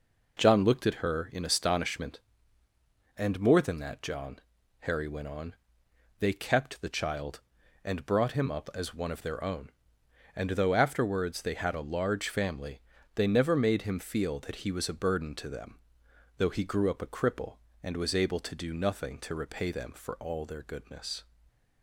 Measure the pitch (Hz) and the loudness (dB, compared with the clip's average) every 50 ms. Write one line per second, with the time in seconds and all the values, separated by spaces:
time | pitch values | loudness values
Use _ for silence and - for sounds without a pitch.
0 | _ _ _ _ _ _ _ - - 110 113 104 95 110 127 - - 107 - - | _ _ _ _ _ _ _ 6 8 8 8 8 6 4 4 4 2 0 0 0
1 | - 85 80 80 85 - - 92 85 80 - - - 87 90 87 80 - - - | -2 -2 -2 -2 -6 -6 -8 -8 -2 -2 -2 0 2 2 2 2 0 -2 -4 -6
2 | 82 73 - - _ _ _ _ _ _ _ _ _ _ _ _ _ _ _ _ | -8 -10 -10 -16 _ _ _ _ _ _ _ _ _ _ _ _ _ _ _ _
3 | _ _ _ - 104 104 95 90 98 113 156 175 - - 87 78 71 69 - - | _ _ _ -2 -2 -2 0 4 6 8 8 8 6 2 -4 -4 -6 -10 -10 -8
4 | - - 80 71 69 67 - - _ _ _ _ _ _ _ _ - - 85 78 | -8 -6 -6 -6 -6 -10 -12 -16 _ _ _ _ _ _ _ _ -4 -2 -2 -2
5 | 76 76 76 76 73 71 73 76 80 85 - _ _ _ _ _ _ _ _ _ | -2 -4 -6 -6 -8 -8 -8 -8 -8 -10 -12 _ _ _ _ _ _ _ _ _
6 | _ _ _ _ 104 101 95 - - - - 135 - - - - - - - - | _ _ _ _ 0 0 0 0 2 4 4 4 4 0 -12 -8 -8 -6 -4 -2
7 | - 78 76 71 73 71 - - _ _ _ _ _ _ _ _ _ 98 95 85 | -2 -2 -2 -2 -4 -8 -8 -12 _ _ _ _ _ _ _ _ _ -4 -4 -4
8 | - - 101 104 117 127 - 139 139 - 76 76 - - - 92 90 - - 82 | 0 2 4 4 4 2 2 0 0 0 -2 -6 -8 -8 -8 -6 -6 -6 -4 -4
9 | 85 85 82 - - 82 78 - 78 95 92 78 - - _ _ _ _ _ _ | -4 -4 -4 -4 -6 -6 -6 -4 -4 -4 -4 -4 -8 -14 _ _ _ _ _ _
10 | _ _ _ _ - - _ - 98 92 95 95 95 92 92 104 135 139 - - | _ _ _ _ -20 -12 _ -4 -2 0 2 4 4 4 6 4 4 4 2 0
11 | 123 101 98 95 90 87 85 - - 87 80 - 90 87 85 80 76 73 82 87 | 0 0 0 0 -2 -2 -4 -4 -4 -4 -4 -2 -2 -2 -2 -2 -6 -4 -2 0
12 | 92 98 104 101 - - - 104 101 92 80 69 69 64 65 - _ _ _ - | 2 2 0 0 -2 -4 -2 0 0 0 -2 -6 -8 -10 -12 -14 _ _ _ -20
13 | - _ _ - 104 101 101 120 135 160 170 147 120 110 110 104 - 101 95 85 | -20 _ _ 2 2 6 6 4 6 6 4 4 4 4 4 2 0 -2 -4 -4
14 | - - - 110 98 85 73 71 - - - - - 98 90 90 85 - 82 - | -4 -4 -2 0 0 0 -2 -4 -6 -10 -12 -6 -4 -4 -2 -2 -2 -4 -4 0
15 | - 95 95 90 80 78 71 - - 76 69 58 - - - - _ _ _ _ | 0 2 2 2 -2 -4 -8 -8 -8 -8 -8 -8 -10 -12 -18 -20 _ _ _ _
16 | _ _ _ - - _ _ - 98 85 - 107 95 - - 101 101 95 85 - | _ _ _ -20 -20 _ _ 0 0 2 2 0 -2 0 2 2 2 2 2 0
17 | 90 - - - - 123 - - - - - _ _ _ _ _ - 92 87 87 | -6 -10 -4 0 0 0 0 0 -8 -10 -10 _ _ _ _ _ -8 -6 -4 -2
18 | 85 80 92 92 92 87 90 85 - - - 78 87 82 82 82 92 98 95 - | -2 0 2 2 2 2 0 -4 -4 -6 -8 -6 -6 -6 -4 0 0 0 0 -2
19 | - 67 67 - - - 82 78 73 - - - 92 87 82 69 62 - - - | -8 -8 -8 -12 -8 -8 -6 -6 -6 -8 -6 -4 -4 -4 -4 -6 -8 -10 -14 -12
20 | - - - - - 85 82 80 78 80 78 76 73 - 76 71 - - - - | -10 -10 -10 -8 -6 -6 -6 -6 -6 -8 -10 -12 -10 -10 -10 -12 -10 -12 -16 -12
21 | - - - - - _ _ _ _ _ _ _ _ _ _ _ | -10 -10 -10 -10 -12 _ _ _ _ _ _ _ _ _ _ _